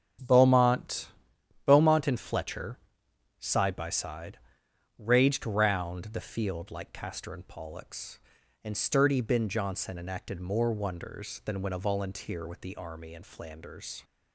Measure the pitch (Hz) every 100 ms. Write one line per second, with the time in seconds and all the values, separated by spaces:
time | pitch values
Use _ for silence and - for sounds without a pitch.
0 | _ - 127 127 131 127 123 123 - -
1 | - _ _ _ _ _ - 143 160 156
2 | 147 123 - 98 - - 101 123 _ _
3 | _ _ _ _ - 117 98 95 85 -
4 | 82 78 87 - _ _ _ _ _ -
5 | 107 123 139 135 120 101 107 95 87 90
6 | 104 110 - - 104 85 - 85 85 -
7 | 95 - - 87 - - 80 78 - -
8 | - - _ _ _ _ 110 104 - 139
9 | 143 135 113 120 110 110 98 90 - 90
10 | 87 92 - 90 87 107 117 107 101 87
11 | 87 85 104 - - 98 95 90 101 101
12 | 95 - - 87 82 87 92 92 87 82
13 | 82 82 - - 82 80 76 87 - -
14 | _ _ _